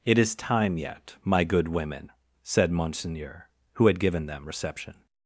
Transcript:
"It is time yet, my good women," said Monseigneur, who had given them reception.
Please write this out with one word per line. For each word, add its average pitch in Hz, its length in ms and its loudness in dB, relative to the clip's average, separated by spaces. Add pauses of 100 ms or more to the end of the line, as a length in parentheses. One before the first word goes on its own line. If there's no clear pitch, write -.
"It 117 140 4
is 113 180 4
time 107 420 0
yet, - 460 -10
my 92 200 4
good 85 240 2
women," 76 440 -6 (320)
said 87 280 2
Monseigneur, 80 800 -6 (240)
who 117 120 4
had 92 140 4
given 87 280 0
them 71 200 -12
reception. - 500 -10 (300)